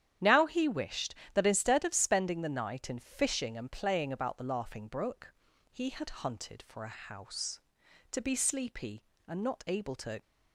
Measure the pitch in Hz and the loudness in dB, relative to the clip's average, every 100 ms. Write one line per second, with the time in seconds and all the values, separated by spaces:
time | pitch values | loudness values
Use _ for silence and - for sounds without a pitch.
0 | _ _ 190 269 311 339 311 165 92 - | _ _ 8 8 8 2 2 0 -4 -6
1 | - - - - 196 196 - 277 339 - | -6 -10 0 4 6 4 6 4 4 0
2 | - 196 185 170 160 131 107 131 - 120 | 4 4 4 -2 -2 -2 -2 -4 -6 -8
3 | - - 285 - 117 113 123 - 202 185 | -10 0 2 2 -4 -6 -8 -2 0 2
4 | 143 131 127 - 127 127 117 113 107 135 | 0 -2 -4 -4 -4 -2 -4 -10 -8 -4
5 | 220 - - _ _ _ _ - 254 - | -4 -6 -18 _ _ _ _ -6 -6 -4
6 | 311 - 135 110 - 107 - 117 110 - | -8 -4 -6 -6 -12 -14 -14 -10 -10 -10
7 | - 98 98 - - - _ _ _ - | -12 -12 -10 -6 -6 -8 _ _ _ -20
8 | _ - 262 262 - 269 247 - 113 107 | _ -4 -2 0 0 0 -4 -6 -8 -10
9 | _ _ - 175 233 - - 196 202 127 | _ _ -8 -4 -4 -4 -4 -4 -4 -8
10 | 123 107 _ _ _ | -8 -8 _ _ _